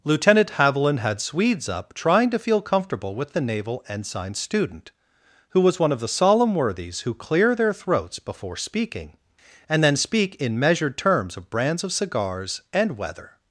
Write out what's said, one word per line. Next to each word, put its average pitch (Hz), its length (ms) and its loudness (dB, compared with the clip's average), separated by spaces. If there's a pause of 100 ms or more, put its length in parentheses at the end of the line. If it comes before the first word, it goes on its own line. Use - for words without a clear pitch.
Lieutenant 202 500 4
Haviland 143 460 2
had 107 220 -2
swedes 196 480 -2
up 90 260 -8
trying 214 360 2
to 226 80 -2
feel 214 240 0
comfortable 165 520 -2
with 139 200 -6
the 165 80 0
naval 113 440 -4
ensign 101 480 -8
student, 113 580 -4 (580)
who 185 100 4
was 180 180 4
one 156 140 4
of 123 80 -2
the 113 80 -4
solemn 214 480 4
worthies 92 440 -2
who 117 140 -4
clear 208 400 2
their 220 200 0
throats 110 440 -2
before 92 380 -10
speaking, 92 640 -6 (500)
and 156 160 4
then 143 140 4
speak 196 440 0
in 117 200 0
measured 151 400 2
terms 123 360 0
of 92 140 -14
brands 139 340 -2
of 185 100 -6
cigars 95 680 -4 (100)
and 190 260 0
weather. 82 400 -10 (140)